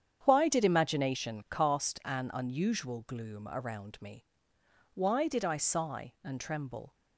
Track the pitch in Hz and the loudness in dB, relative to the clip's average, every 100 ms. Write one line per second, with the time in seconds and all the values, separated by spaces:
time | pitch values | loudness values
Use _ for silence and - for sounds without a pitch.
0 | _ _ - 269 320 262 208 165 160 151 | _ _ 6 6 6 4 6 4 4 2
1 | 135 131 120 110 - - 151 143 - - | 0 -2 -6 -8 -10 2 2 2 -2 -6
2 | - 131 127 131 127 131 202 220 127 120 | -6 -4 -4 -4 -4 0 0 -2 -4 -8
3 | 113 120 113 104 104 131 127 107 101 - | -8 -8 -8 -8 -8 -6 -6 -8 -10 -12
4 | 104 110 _ _ _ _ _ _ _ - | -14 -16 _ _ _ _ _ _ _ -2
5 | 190 247 320 247 185 151 - 170 160 117 | 0 2 0 0 0 0 0 0 -2 -6
6 | 127 _ 147 131 - 156 135 117 120 _ | -10 _ -8 -8 -4 -4 -4 -8 -12 _
7 | _ | _